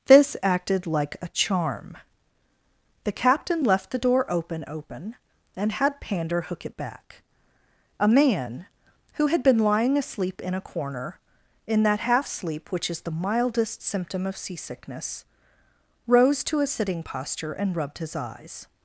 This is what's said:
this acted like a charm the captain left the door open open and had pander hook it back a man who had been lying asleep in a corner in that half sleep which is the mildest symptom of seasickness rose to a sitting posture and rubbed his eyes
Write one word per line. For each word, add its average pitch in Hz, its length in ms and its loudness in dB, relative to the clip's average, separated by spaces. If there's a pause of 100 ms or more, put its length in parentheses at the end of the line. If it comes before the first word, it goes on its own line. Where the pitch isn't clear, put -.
this 277 340 10
acted 185 460 0
like 151 340 -2
a 170 60 -8
charm - 680 -4 (1080)
the 208 80 -2
captain 302 540 0
left 190 260 2
the 254 80 -2
door 254 320 2
open 165 360 -4
open 156 500 -10 (400)
and 208 160 0
had 277 280 0
pander 170 420 -2
hook - 220 -8
it - 120 -10
back - 460 -12 (760)
a 208 100 2
man 185 580 2 (480)
who 302 120 0
had 277 160 0
been 247 160 6
lying 220 400 2
asleep 190 420 -4
in 185 140 -4
a 190 60 -2
corner 139 580 -6 (480)
in 214 160 2
that 208 180 2
half 247 280 2
sleep - 460 -6
which - 180 -2
is 165 120 -6
the 165 100 -6
mildest 220 720 -2
symptom 185 440 -4
of 190 100 -4
seasickness - 880 -12 (840)
rose 247 380 6
to 302 160 0
a 285 80 2
sitting 185 340 -2
posture - 520 -8
and 185 240 -2
rubbed 147 220 -4
his 160 180 -6
eyes - 500 -10 (180)